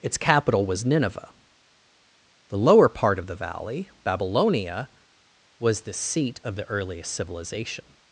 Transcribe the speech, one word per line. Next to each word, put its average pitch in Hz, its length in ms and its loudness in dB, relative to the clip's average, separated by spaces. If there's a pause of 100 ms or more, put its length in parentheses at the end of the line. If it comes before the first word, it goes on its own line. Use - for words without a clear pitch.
Its - 160 -4
capital 127 480 2
was 95 180 -4
Nineveh. 117 480 0 (1160)
The 101 80 -4
lower 147 320 8
part 101 300 0
of 87 80 -10
the 90 80 -8
valley, 90 560 -8 (140)
Babylonia, 98 880 0 (720)
was 113 220 0
the 104 120 -12
seat - 500 -4
of 107 120 -6
the 104 100 -6
earliest 92 460 -6
civilization. 85 720 -8 (280)